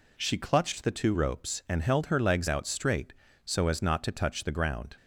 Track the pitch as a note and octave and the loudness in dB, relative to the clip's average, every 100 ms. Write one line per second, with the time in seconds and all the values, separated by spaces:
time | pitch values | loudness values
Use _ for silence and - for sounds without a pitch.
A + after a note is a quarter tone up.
0 | _ - - - - C#3+ - - A#2 - | _ -8 -4 -2 2 2 2 -4 -4 2
1 | A2 F#2+ C#2 B1+ - - - E2+ D#2+ C3+ | 2 4 2 0 -6 -8 -2 0 2 0
2 | D3+ D3 G#2 F2+ E2 D2 - - C#3 F2 | 2 0 2 2 2 -2 -2 -2 0 -2
3 | - - - _ - - E2+ D#2+ F#2 D#2+ | -4 -18 -20 _ -4 0 2 2 2 0
4 | - - D2+ - - D#2 D#2+ A#1+ - - | -2 -2 -2 -2 -4 -2 -2 -2 -8 -14